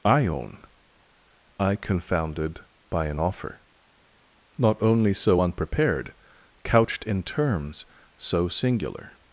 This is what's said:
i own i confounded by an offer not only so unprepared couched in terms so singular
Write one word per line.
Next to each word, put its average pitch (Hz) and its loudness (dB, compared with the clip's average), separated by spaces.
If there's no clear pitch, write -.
i 127 4
own 65 -6
i 98 2
confounded 80 -2
by 82 0
an 76 -4
offer - -4
not 110 2
only 110 4
so 92 4
unprepared 87 -2
couched - 2
in 98 -2
terms 85 -4
so 87 0
singular 85 -2